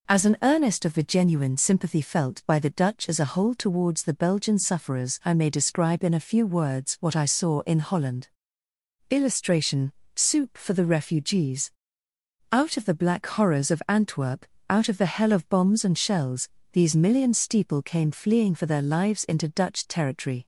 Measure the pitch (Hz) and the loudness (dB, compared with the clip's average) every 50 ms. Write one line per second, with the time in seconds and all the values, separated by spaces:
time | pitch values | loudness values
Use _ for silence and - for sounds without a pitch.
0 | _ - 202 196 190 208 220 - - 262 302 320 302 226 175 - - 170 156 160 | _ 2 2 4 4 4 2 4 2 2 2 4 2 0 -2 -2 -4 -4 -2 -2
1 | 147 - - 185 180 180 165 143 139 131 131 - - - 196 185 - 165 - 160 | -4 0 0 2 2 2 2 0 0 -2 0 0 2 2 2 2 0 -2 -2 -4
2 | 139 - - 170 143 131 - - _ - 156 151 147 143 - - 180 196 214 _ | -4 -2 -2 -2 -2 -2 -6 -8 _ 0 0 0 0 -2 0 0 0 0 0 _
3 | - - 160 - 151 131 - 180 196 233 247 - - 208 175 180 180 175 165 - | -6 -4 -2 -2 -2 -2 0 0 0 0 -2 -2 -4 -2 -2 0 -2 -2 -2 -2
4 | - 170 147 _ 170 175 196 208 - 220 214 190 - - 190 156 - - 135 127 | -4 -4 -2 _ 0 0 0 0 0 0 0 0 0 -2 -2 -4 -4 -6 -6 -4
5 | 127 131 - - _ 175 170 165 160 151 - 147 - - - - 170 165 170 170 | -4 -6 -6 -4 _ 0 2 2 2 2 0 0 -2 -2 0 0 0 0 0 0
6 | - 180 170 160 - - - 226 233 196 175 175 156 139 131 131 135 - - _ | 0 0 0 0 -2 0 0 0 0 0 0 0 0 0 -2 -4 -4 -6 -8 _
7 | - 160 - 160 147 139 - - 185 170 151 143 - - 165 156 147 - 196 170 | -4 -2 0 0 0 0 0 0 0 0 0 0 0 0 0 0 0 0 -2 -2
8 | 139 131 123 127 135 _ _ _ _ _ _ _ _ _ _ _ _ _ _ _ | -2 -2 -4 -6 -10 _ _ _ _ _ _ _ _ _ _ _ _ _ _ _
9 | _ _ 262 277 277 254 - - - - 180 160 147 - - 139 135 135 _ - | _ _ 0 0 0 0 -2 -2 0 0 0 2 2 0 -2 -2 -2 -4 _ -12
10 | - - _ - - - - 302 277 - _ - - - 190 185 180 165 180 156 | -20 -12 _ -2 0 2 2 0 0 -2 _ -10 -6 -2 0 0 2 2 2 0
11 | - - 175 151 139 - 202 190 156 135 131 135 - - _ _ _ _ _ _ | 0 -2 -2 -2 -2 0 0 0 0 0 -2 -6 -8 -10 _ _ _ _ _ _
12 | _ _ _ _ _ _ _ _ _ _ 226 254 294 320 - 277 214 - 165 156 | _ _ _ _ _ _ _ _ _ _ 0 0 0 0 -2 -4 -2 -2 -2 0
13 | 175 175 175 190 - - - - 214 185 151 139 143 - 170 156 - - 202 214 | 0 0 0 -2 -6 -8 0 2 2 2 2 2 0 0 -2 -2 -2 0 0 0
14 | 214 - - 143 135 127 131 - - _ _ - _ - 190 214 220 - 196 - | 0 0 -2 -4 -4 -4 -4 -8 -12 _ _ -20 _ 0 0 2 2 0 0 0
15 | 202 160 - - 220 214 214 180 - _ 202 185 180 190 208 226 - 196 165 - | 0 -2 0 0 2 2 2 2 0 _ 2 2 4 4 2 2 2 0 0 0
16 | - - 208 175 139 127 127 127 - - - - - _ - 180 175 160 156 160 | 0 -2 0 0 0 -2 -4 -6 -8 -10 -12 -20 -20 _ 2 2 2 4 4 4
17 | 165 190 240 269 269 247 220 - - - - 214 185 - 156 143 139 - - 165 | 4 4 4 2 2 2 0 0 -2 0 0 0 0 0 -2 -4 -4 -2 -2 0
18 | 160 151 143 - - 208 220 233 226 202 170 - 175 156 156 147 143 143 156 165 | 0 0 -2 -2 0 2 2 2 2 2 0 -2 -2 -2 0 0 0 0 0 0
19 | 190 208 214 - - - 165 156 - 151 - - 185 - - - - _ - 170 | 0 0 -2 -2 -2 -2 -2 -2 -2 -2 -2 -2 -2 -2 -2 -10 -10 _ -4 -2
20 | 151 135 - - - 139 131 123 123 | -2 -2 -4 -4 -6 -6 -6 -6 -6